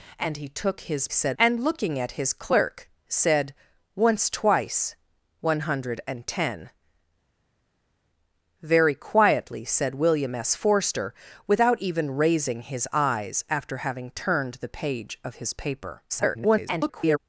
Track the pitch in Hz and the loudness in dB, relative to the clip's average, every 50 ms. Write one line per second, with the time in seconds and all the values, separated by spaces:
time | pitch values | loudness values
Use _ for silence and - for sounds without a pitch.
0 | - - - - - 160 151 151 147 139 _ - - 196 190 - - - 156 139 | -20 -20 -10 -6 -6 -6 -6 -6 -10 -10 _ -2 -2 -2 -2 -2 -6 -4 -4 -4
1 | - - - - - 139 123 - 233 233 240 233 240 302 330 - 233 165 147 131 | -2 -4 -4 -2 -2 -2 0 2 2 2 2 2 0 -2 -2 0 -2 -2 -2 -2
2 | 123 123 - - 139 131 - _ - - - - 117 - _ - - _ _ _ | -4 -4 -4 -4 -4 -4 -4 _ -2 2 4 4 4 2 _ -14 -20 _ _ _
3 | _ _ - - - 165 156 147 139 139 - _ _ _ _ _ _ _ _ 190 | _ _ -6 0 2 2 2 2 2 -4 -10 _ _ _ _ _ _ _ _ 2
4 | 220 233 220 208 - - - - - 214 190 139 110 - - - - - - _ | 2 2 4 2 -2 -4 -4 0 4 4 4 4 2 -2 -4 -4 -6 -6 -8 _
5 | _ _ _ _ _ _ _ _ - 160 156 151 147 160 147 135 127 123 117 110 | _ _ _ _ _ _ _ _ 0 0 0 0 0 -2 -2 -2 -2 -4 -6 -6
6 | - - 131 120 120 - - - 165 135 107 85 82 - _ _ _ _ _ _ | -6 -8 -8 -8 -8 -6 -4 -2 -2 -2 -4 -6 -12 -16 _ _ _ _ _ _
7 | _ _ _ _ _ _ _ _ _ _ _ _ _ _ _ _ _ _ _ _ | _ _ _ _ _ _ _ _ _ _ _ _ _ _ _ _ _ _ _ _
8 | _ _ _ _ _ _ _ _ _ _ _ _ - 151 165 165 165 156 139 _ | _ _ _ _ _ _ _ _ _ _ _ _ 0 4 4 6 6 4 2 _
9 | - - - 214 214 196 156 120 - - 120 120 113 - - - 147 131 131 135 | -10 2 4 6 6 6 6 4 0 -6 -10 -8 -6 -4 -2 0 0 -2 0 2
10 | 156 170 160 151 139 123 123 120 113 - - - - 214 208 202 - - - 123 | 4 4 4 2 0 -4 -4 -4 -2 -4 -4 0 2 4 4 4 2 0 -2 -4
11 | 101 101 _ - - - - - _ - 208 202 233 240 247 - 190 185 165 165 | -6 -6 _ -14 -20 -20 -20 -16 _ 0 2 4 4 4 4 2 -2 -4 -2 -2
12 | 151 143 131 139 151 165 170 156 143 131 117 117 117 - 139 123 - - - 151 | -2 -2 0 2 4 4 4 2 0 -2 -4 -6 -6 -8 -6 -6 -6 -2 0 2
13 | 147 135 120 110 104 101 104 - - - 156 147 - - 139 123 - 143 123 131 | 2 2 0 -2 -4 -6 -6 -8 -4 -4 -4 -4 -4 -6 -10 -6 -4 -6 -6 -6
14 | 123 123 _ - - 196 175 147 135 127 120 - - 117 - - - 147 135 117 | -10 -10 _ -6 -2 0 0 0 0 -4 -6 -8 -10 -10 -8 -6 -4 -4 -4 -4
15 | 107 - - _ - 135 - - 131 - - - - 151 135 - - 90 69 - | -6 -10 -14 _ -10 -12 -10 -8 -8 -8 -8 -4 -4 -6 -6 -4 -8 -12 -12 -12
16 | _ _ - - - - - 220 - 208 220 208 - - 151 165 294 311 - - | _ _ -4 0 0 0 0 2 2 2 2 2 2 -2 -2 -2 -2 -4 -4 0
17 | - 160 147 147 _ | 2 2 2 4 _